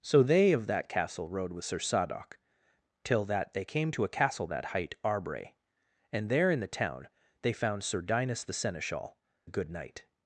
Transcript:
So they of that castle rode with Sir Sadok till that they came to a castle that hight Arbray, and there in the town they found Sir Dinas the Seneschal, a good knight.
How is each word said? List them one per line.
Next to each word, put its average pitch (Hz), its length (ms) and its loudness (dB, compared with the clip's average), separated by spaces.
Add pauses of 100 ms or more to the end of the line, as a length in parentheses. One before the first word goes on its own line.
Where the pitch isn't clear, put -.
So 143 220 8
they 180 280 8
of 117 160 2
that 95 220 -2
castle 85 380 -2
rode 90 260 -4
with 87 120 -8
Sir 90 140 -4
Sadok - 600 -2 (640)
till 107 220 2
that 101 280 -2
they 98 100 -4
came 156 280 -2
to 117 120 0
a 95 60 0
castle 135 380 0
that 76 180 -4
hight 90 380 -4
Arbray, 82 500 -4 (580)
and 107 180 -4
there 165 200 4
in 151 100 2
the 98 80 -4
town 69 400 -4 (340)
they 120 100 2
found 104 320 -2
Sir 95 180 -2
Dinas 117 420 -2
the - 100 -8
Seneschal, 80 640 -4 (280)
a - 40 -20
good 85 220 -4
knight. 82 340 -12 (220)